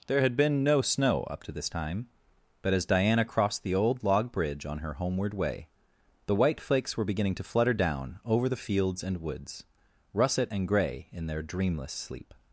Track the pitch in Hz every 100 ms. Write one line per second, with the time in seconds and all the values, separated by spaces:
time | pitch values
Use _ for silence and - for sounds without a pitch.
0 | - 139 131 123 147 143 139 147 - -
1 | 135 76 - 73 - 73 - 85 78 92
2 | 120 _ _ _ _ _ 98 95 - 92
3 | 101 113 113 - 104 - 95 92 113 127
4 | 101 98 120 98 78 73 76 76 78 71
5 | 90 92 101 101 78 57 - _ _ _
6 | _ _ - 101 135 156 - 139 - -
7 | 101 101 101 90 - 117 120 107 87 71
8 | 67 92 113 113 127 123 - 98 95 92
9 | 92 90 80 69 69 - - _ _ _
10 | _ 98 135 - 123 101 90 101 78 64
11 | - 85 80 78 80 90 95 80 67 -
12 | - 65 - - _